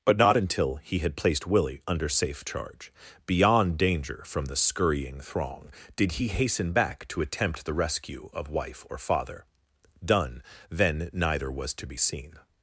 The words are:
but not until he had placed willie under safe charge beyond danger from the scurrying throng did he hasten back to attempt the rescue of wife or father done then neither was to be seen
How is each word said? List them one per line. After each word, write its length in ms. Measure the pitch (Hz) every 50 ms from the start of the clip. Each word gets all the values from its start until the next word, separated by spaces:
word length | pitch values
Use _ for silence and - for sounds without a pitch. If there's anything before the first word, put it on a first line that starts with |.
| _
but 120 | 107 104
not 180 | 104 110 101 107
until 420 | 123 98 90 - - 80 67 67
he 220 | 76 - - 95 87
had 160 | 80 85 71
placed 300 | - - 92 78 - -
willie 360 | 90 101 101 78 65 67 - _
under 220 | - 90 80 78 76
safe 340 | - - - 69 69 - -
charge 480 | - - 69 - - - _ - - _ - - - - _ _
beyond 520 | - 92 87 95 104 117 113 101 87 82
danger 460 | 78 95 92 87 78 67 - - - -
from 200 | - - 82 71
the 100 | 65 67
scurrying 680 | - - - - - 92 82 76 71 67 65 65 67
throng 500 | 67 - - 87 73 64 - - - - - - - - -
did 180 | - 101 92 -
he 160 | - 123 113
hasten 420 | 92 - 131 120 - - 95 85
back 360 | 85 117 107 65 - - - -
to 120 | - 90
attempt 440 | 76 69 - - 110 87 76 - -
the 80 | - 76
rescue 560 | 82 82 80 - - - - 69 62 - - -
of 160 | 85 76 67
wife 360 | 76 78 65 - - - - -
or 80 | 65
father 480 | 65 - - 92 71 - - - - - _ _ _ _ _ _ _ _ _ _ - -
done 380 | 82 107 98 78 64 60 - - - - - - _
then 400 | 82 82 101 85 76 76 87 - -
neither 380 | 90 85 80 78 69 67 67
was 220 | 65 67 67 65 -
to 100 | - -
be 140 | 67 71
seen 420 | - - - - 73 69 78 78 - _ _ _ _